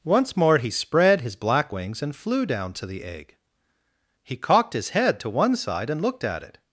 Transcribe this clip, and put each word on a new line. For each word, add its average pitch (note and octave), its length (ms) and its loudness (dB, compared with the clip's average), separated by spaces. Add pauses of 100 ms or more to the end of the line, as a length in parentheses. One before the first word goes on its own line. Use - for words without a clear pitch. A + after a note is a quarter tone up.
Once A3 320 2
more D#3+ 220 6
he A#2 140 -2
spread F3+ 500 2
his A#2 140 -6
black A#2+ 400 0
wings F#2+ 280 -6
and C#3+ 140 -6
flew B3+ 300 -4
down G2 280 -4
to G2 140 -10
the F#2+ 160 -10
egg. E2+ 320 -12 (880)
He C3 140 -8
cocked A#3 360 2
his G#2+ 160 -6
head A3 300 0
to A#2 100 -6
one F#3+ 280 0
side F#2+ 320 -4
and D3+ 120 -4
looked - 220 -4
at E2+ 200 -4
it. - 160 -20 (140)